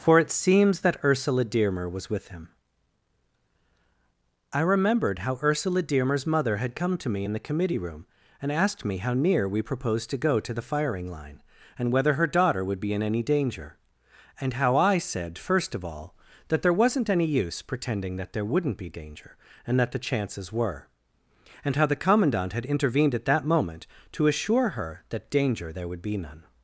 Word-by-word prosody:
For 165 0 +8
it 160 - +1
seems 195 0 +5
that 180 -3 +2
Ursula 135 -2 +2
Dearmer 100 -5 0
was 95 +2 -8
with 105 -2 -5
him. 85 -3 -15 2.0
I 140 - 0
remembered 195 - +2
how 130 +7 -3
Ursula 180 +5 +2
Dearmer's 140 -2 0
mother 155 -10 +1
had 125 +2 -4
come 180 +1 -1
to 145 - -5
me 100 -3 -2
in 100 +1 -4
the 110 - -7
committee 170 +4 0
room 85 -3 -7 0.4
and 140 - -2
asked 195 - 0
me 100 -2 -2
how 115 +7 -3
near 150 - +2
we 105 +3 -1
proposed 115 -2 -3
to 140 - -3
go 125 -4 +2
to 120 - -7
the 115 0 -6
firing 120 -13 -3
line, 75 -3 -15 0.4
and 120 0 -1
whether 135 +3 +4
her 165 +4 +3
daughter 175 - +2
would 95 0 -3
be 105 +1 -2
in 105 - -1
any 110 +2 0
danger, 120 - -1 0.6
and 130 -2 -3
how 125 0 +2
I 195 -2 +5
said, 85 - -6
first 185 -1 0
of 90 - -6
all, 80 -3 -11 0.3
that 160 - 0
there 180 - +5
wasn't 235 +3 +2
any 175 -4 +3
use 130 - -1
pretending 110 -8 -5
that 95 -1 -8
there 105 -2 -3
wouldn't 145 - -1
be 90 - -9
danger, 75 -2 -15 0.3
and 125 +1 +1
that 125 -1 +2
the 130 - -3
chances 100 -6 -4
were 115 -4 -3 0.8
and 140 -1 -2
how 155 +1 +5
the 145 0 0
Commandant 145 - +3
had 120 +1 -3
intervened 145 0 +2
at 120 - -4
that 150 +2 +3
moment 145 - 0 0.3
to 150 - +2
assure 220 - +2
her 80 - -8
that 110 -2 -7
danger 125 - 0
there 90 -1 -7
would 85 0 -9
be 105 +1 -3
none. 80 -4 -10
125 Hz, 195 wpm, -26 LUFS, 100-155 Hz, 2.0 s, For